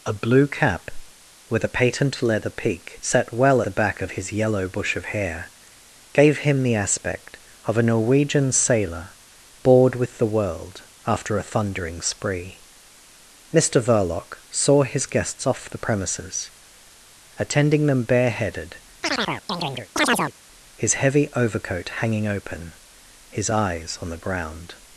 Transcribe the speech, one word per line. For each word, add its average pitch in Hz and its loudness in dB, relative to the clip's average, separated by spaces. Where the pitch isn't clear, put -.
A 117 -4
blue 127 4
cap 107 -2
with 113 0
a - -4
patent 127 0
leather 113 0
peak - -6
set - 0
well 131 4
the 95 -2
back 104 0
of 92 -6
his 95 -8
yellow 104 0
bush 98 -4
of 90 -8
hair 87 -6
gave 143 6
him 139 2
the 120 2
aspect - -4
of 110 0
a 117 4
Norwegian 131 2
sailor 90 -2
bored 127 8
with 123 -4
the 117 4
world 92 -4
after 107 0
a - -10
thundering 92 -4
spree. 92 -6
Mister 156 4
Verloc 104 0
saw 143 4
his - -4
guests - -4
off - -2
the - -12
premises, - -4
attending 147 2
them 131 2
bareheaded, 110 0
his - -2
heavy 143 2
overcoat 104 -2
hanging 107 0
open, 85 -6
his - -4
eyes 92 -2
on 90 -8
the 82 -8
ground. 85 -8